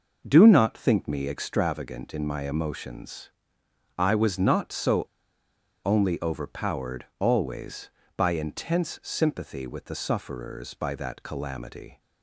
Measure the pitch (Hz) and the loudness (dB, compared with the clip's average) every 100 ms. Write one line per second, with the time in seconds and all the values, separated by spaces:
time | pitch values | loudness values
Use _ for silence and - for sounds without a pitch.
0 | _ _ 107 143 226 156 110 - - 104 | _ _ 6 10 10 10 6 2 2 2
1 | - 71 69 71 - 120 87 78 69 60 | 0 -4 -4 -6 -4 0 0 -2 -8 -10
2 | - 78 76 73 71 76 78 73 65 58 | -8 -4 -4 -4 -2 -2 -2 -4 -10 -12
3 | 57 - - _ _ _ _ _ _ - | -14 -16 -20 _ _ _ _ _ _ -2
4 | 92 107 110 90 98 185 - - - 101 | 0 2 0 2 2 2 -2 -4 0 0
5 | - _ _ _ _ _ _ _ 98 107 | -2 _ _ _ _ _ _ _ 0 2
6 | 98 82 85 73 73 - 104 76 64 64 | 2 0 -2 -4 -8 -6 -4 -4 -6 -8
7 | - _ 104 120 67 57 53 - - _ | -12 _ 0 2 0 -6 -10 -14 -18 _
8 | _ - 90 82 78 - - 175 170 - | _ -2 0 0 -4 -8 -2 -2 -2 -8
9 | - - 156 - 76 71 64 71 - 82 | -12 -2 -2 -2 -10 -8 -8 -10 -10 -10
10 | - 113 - 64 58 57 62 - 73 69 | -4 -4 -4 -10 -8 -10 -14 -6 -6 -4
11 | 65 - - 73 71 64 58 - 55 62 | -8 -10 -10 -6 -6 -8 -10 -14 -16 -20
12 | _ _ | _ _